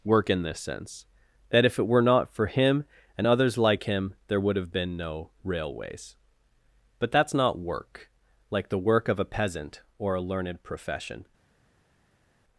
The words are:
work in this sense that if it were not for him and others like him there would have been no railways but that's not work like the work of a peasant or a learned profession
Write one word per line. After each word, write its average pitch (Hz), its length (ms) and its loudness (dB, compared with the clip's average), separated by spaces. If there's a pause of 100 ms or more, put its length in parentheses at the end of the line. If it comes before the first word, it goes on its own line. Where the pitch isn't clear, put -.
work 104 260 4
in 92 140 2
this 78 160 -8
sense - 460 -12 (440)
that 120 160 6
if 120 140 2
it 101 80 0
were 120 140 6
not 123 320 4
for 107 140 -2
him 135 380 2 (320)
and 104 100 0
others 120 320 4
like 110 260 4
him 95 320 -2 (120)
there 101 120 0
would 98 160 2
have 90 160 -4
been 90 260 -4
no 82 340 -8 (120)
railways 76 720 -6 (840)
but 117 120 -2
that's 151 220 2
not 131 260 2
work - 500 -8 (420)
like 101 180 -2
the 101 80 -2
work 110 300 2
of 101 120 0
a 98 60 0
peasant 85 560 -6 (160)
or 98 180 -2
a 92 60 -2
learned 90 420 -6
profession - 640 -10 (1300)